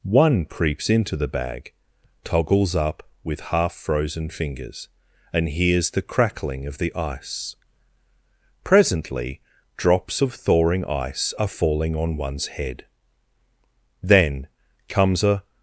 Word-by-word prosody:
One 115 - +5
creeps 75 +1 -2
into 110 -2 +2
the 75 -1 -2
bag, 65 -1 -7 0.5
toggles 90 +3 +2
up 75 -2 -1 0.2
with 75 -2 -7
half 85 0 +1
frozen 75 +2 -3
fingers, 70 -5 -8 0.4
and 80 -1 0
hears 90 +2 +2
the - - -1
crackling 70 -2 -1
of 70 +1 -9
the 85 -2 -2
ice. 80 -6 -6 1.1
Presently 80 - +3 0.4
drops 90 +4 +2
of 135 -3 +2
thawing 85 0 +2
ice 65 -3 -2
are - - -1
falling 80 +1 -1
on 80 0 -2
one's 70 -1 -4
head. 65 -1 -7 1.2
Then 80 -9 +5 0.4
comes 95 -1 +2
a 100 -2 +3
80 Hz, 120 wpm, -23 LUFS, 75-90 Hz, 1.2 s, One